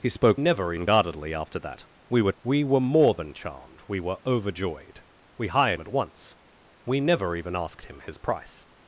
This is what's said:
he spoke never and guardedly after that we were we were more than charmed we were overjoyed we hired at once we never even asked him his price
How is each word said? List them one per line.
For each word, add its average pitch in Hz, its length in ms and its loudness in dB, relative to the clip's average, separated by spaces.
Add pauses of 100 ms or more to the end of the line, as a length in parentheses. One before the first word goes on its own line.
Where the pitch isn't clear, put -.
he 127 80 0
spoke 113 320 4
never 101 380 0
and 87 140 -2
guardedly 82 480 2
after 78 240 -6
that 69 280 -10 (220)
we 120 140 4
were 98 100 4 (100)
we 143 200 2
were 131 240 4
more 139 280 6
than 78 180 -6
charmed 71 360 -12 (200)
we 98 100 -2
were 90 260 -4
overjoyed 95 760 -4 (360)
we 110 120 -6
hired 107 320 2
at 80 80 -12
once 104 480 -6 (500)
we 135 140 0
never 101 380 0
even 87 180 -6
asked 85 300 -6
him 73 200 -18
his - 120 -12
price - 480 -8 (220)